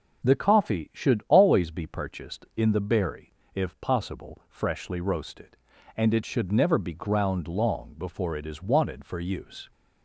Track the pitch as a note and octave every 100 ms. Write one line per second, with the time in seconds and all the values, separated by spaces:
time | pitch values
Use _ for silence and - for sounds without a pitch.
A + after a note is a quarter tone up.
0 | _ _ A#2+ C#3 - G#3+ - F#2 - -
1 | D3 A2 - E3 G3+ A2+ E2+ E2 D#2+ -
2 | D2 - C2+ - - - A2 G#2 G#2 A2+
3 | F2 - - _ _ - F#2 _ - B2
4 | - E2 - - _ - G2 D#2+ - F2+
5 | F#2 E2+ - - - _ _ _ - -
6 | A2+ A2+ - - F#2 G#2+ E3 C#3 E2+ D#2+
7 | G2+ G#2 G2+ F#2+ D#2+ F2+ A2+ - - D2
8 | F2+ - F2+ D2+ D2+ D2+ F#2+ C#3+ A2+ C#2
9 | - F2 F2+ F2+ - - - _ _ _